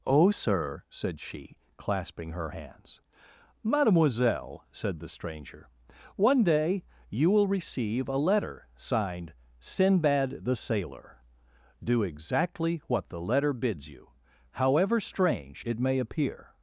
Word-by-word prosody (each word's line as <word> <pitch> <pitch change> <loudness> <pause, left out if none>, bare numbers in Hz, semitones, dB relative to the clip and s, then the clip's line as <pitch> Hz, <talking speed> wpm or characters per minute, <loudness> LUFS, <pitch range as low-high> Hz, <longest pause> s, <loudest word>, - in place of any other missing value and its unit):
"Oh, 155 +9 +6
sir", 105 - -1
said - - -5
she, - - -11 0.2
clasping 80 -1 -4
her 80 -2 -5
hands. - - -13 0.6
"Mademoiselle," 165 - +3
said 95 -6 -4
the 85 +1 -11
stranger, 80 -4 -10 0.5
"one 245 +6 +5
day 170 +1 +2 0.3
you 150 - +3
will 205 0 +5
receive 130 - -2
a 135 0 -1
letter 190 - +1
signed 90 - -3 0.3
'Sinbad 145 - +2
the 130 0 +2
Sailor.' 100 - -5 0.6
Do 120 -1 +2
exactly 165 - -1
what 120 -7 -1
the 85 - -7
letter 140 +10 +1
bids 110 - -3
you, 70 - -18 0.4
however 160 - +3
strange 155 - -1
it 120 -1 -3
may 130 +1 +1
appear." 135 +4 -3
130 Hz, 125 wpm, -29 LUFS, -, 0.6 s, Oh